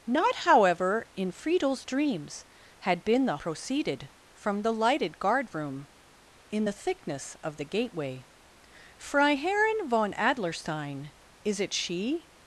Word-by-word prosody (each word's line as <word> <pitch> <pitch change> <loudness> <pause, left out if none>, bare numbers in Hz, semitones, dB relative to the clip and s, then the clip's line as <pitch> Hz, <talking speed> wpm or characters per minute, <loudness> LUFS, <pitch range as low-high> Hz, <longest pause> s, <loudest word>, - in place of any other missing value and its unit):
Not 375 - +3
however 190 - +5
in 190 -1 -3
Friedel's 280 - 0
dreams 260 - -2 0.4
had 175 -3 0
been 240 +5 +4
the 230 - 0
proceeded 180 - -4 0.2
from 205 -1 -3
the 225 0 +2
lighted 225 - +1
guard 220 +2 +1
room 140 -2 -7 0.6
in 215 0 -1
the 205 -1 0
thickness 200 - -6
of 155 -1 -7
the 145 - -5
gateway. 145 - -4 0.7
"Freiherrinn 360 +8 +3
von 220 -5 +2
Adlerstein! 155 - -2 0.3
Is 210 -1 -1
it 190 - -2
she? 235 - -2
215 Hz, 125 wpm, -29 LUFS, 170-275 Hz, 0.7 s, however